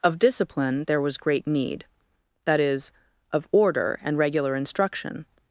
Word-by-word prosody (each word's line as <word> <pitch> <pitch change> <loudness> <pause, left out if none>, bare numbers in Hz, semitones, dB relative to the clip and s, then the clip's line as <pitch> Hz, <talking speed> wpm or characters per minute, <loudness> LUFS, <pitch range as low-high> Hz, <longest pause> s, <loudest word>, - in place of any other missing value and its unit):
Of 175 -2 +4
discipline 155 - +1
there 150 -1 +1
was 140 -1 -1
great 145 0 -1
need, 145 -3 -2 0.6
that 155 -2 +4
is, 140 -1 0 0.4
of 155 +2 -1
order 205 -4 +3
and 150 0 -1
regular 145 -3 +1
instruction. 190 +9 -3
150 Hz, 140 wpm, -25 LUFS, 140-165 Hz, 0.6 s, Of